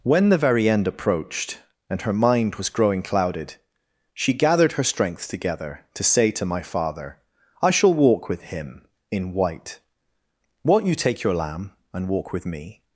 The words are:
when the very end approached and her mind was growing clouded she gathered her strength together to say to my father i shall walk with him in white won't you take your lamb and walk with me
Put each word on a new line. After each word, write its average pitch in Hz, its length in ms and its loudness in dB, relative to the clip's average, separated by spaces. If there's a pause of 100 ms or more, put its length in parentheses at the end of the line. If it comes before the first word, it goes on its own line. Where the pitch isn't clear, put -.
when 180 260 4
the 190 80 6
very 123 300 4
end 107 200 4
approached - 720 -4 (280)
and 98 140 -6
her 110 120 -2
mind 117 420 2
was 95 140 -6
growing 101 340 0
clouded 90 540 -4 (580)
she - 180 0
gathered 156 380 4
her 139 120 -4
strength 90 440 -2
together 78 540 -6 (120)
to - 100 -8
say 113 280 2
to 104 140 -6
my 87 180 -4
father 78 560 -6 (420)
i 180 100 2
shall 185 220 4
walk 131 340 4
with 90 180 -6
him 73 420 -12 (240)
in 92 220 -4
white 90 440 -4 (880)
won't 196 240 2
you 170 80 2
take - 260 -2
your 95 140 0
lamb 82 380 -6 (200)
and 92 160 -6
walk 95 240 -4
with 90 140 -6
me 85 340 -12 (140)